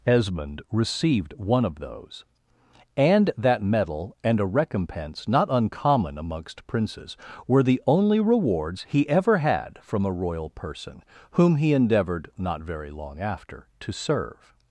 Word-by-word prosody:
Esmond 90 Hz, -12 st, +1 dB
received 110 Hz, -, 0 dB
one 120 Hz, +5 st, +1 dB
of 95 Hz, -9 st, -3 dB
those; -, -, -14 dB, 0.7 s
and 185 Hz, +7 st, +5 dB
that 125 Hz, 0 st, +2 dB
medal, 100 Hz, -7 st, -2 dB
and 115 Hz, -1 st, +2 dB
a 100 Hz, -, +1 dB
recompense 90 Hz, -, -3 dB
not -, -, +3 dB
uncommon 120 Hz, -, +1 dB
amongst 80 Hz, +1 st, -10 dB
Princes, 110 Hz, -3 st, -5 dB, 0.3 s
were 135 Hz, +2 st, +5 dB
the 130 Hz, 0 st, +2 dB
only 210 Hz, +5 st, +4 dB
rewards 145 Hz, -, +1 dB
he 145 Hz, 0 st, +2 dB
ever 190 Hz, +8 st, +4 dB
had 155 Hz, -4 st, -1 dB
from 105 Hz, -3 st, -3 dB
a 95 Hz, -, -1 dB
Royal 85 Hz, -3 st, -5 dB
person, -, -, -13 dB, 0.3 s
whom 175 Hz, -2 st, +5 dB
he 150 Hz, 0 st, +3 dB
endeavored 105 Hz, -, +1 dB
not 85 Hz, -4 st, -5 dB
very 80 Hz, -3 st, -10 dB
long 75 Hz, -1 st, -13 dB
after -, -, -8 dB
to -, -, -8 dB
serve. -, -, -5 dB
110 Hz, 145 wpm, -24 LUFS, -, 0.7 s, and